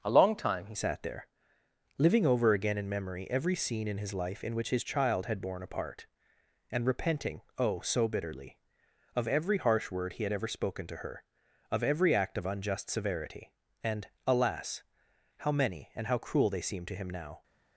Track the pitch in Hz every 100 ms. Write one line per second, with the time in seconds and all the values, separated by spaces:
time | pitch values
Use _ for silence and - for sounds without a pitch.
0 | 101 127 196 220 110 92 98 87 98 76
1 | - 55 - _ _ _ _ _ _ -
2 | 156 220 160 123 117 104 104 104 101 101
3 | 95 90 95 131 165 185 - 113 107 98
4 | 101 98 90 98 113 113 113 123 - 143
5 | 131 95 - 104 95 92 92 - 78 -
6 | - _ _ _ _ _ _ 123 120 120
7 | - 156 - 76 - - 120 90 - 127
8 | 113 107 85 67 67 - _ _ _ _
9 | _ - 117 139 170 202 120 110 - 92
10 | 90 - 104 101 110 - 101 - 85 82
11 | 76 - _ _ _ _ _ 110 120 156
12 | 180 113 95 - 90 101 101 98 - 113
13 | 101 85 78 - - _ _ _ 113 107
14 | - _ - 127 120 80 - - _ _
15 | _ _ _ _ 151 143 127 82 - -
16 | 113 123 - 147 110 95 - 95 85 92
17 | 92 90 76 76 _ _ _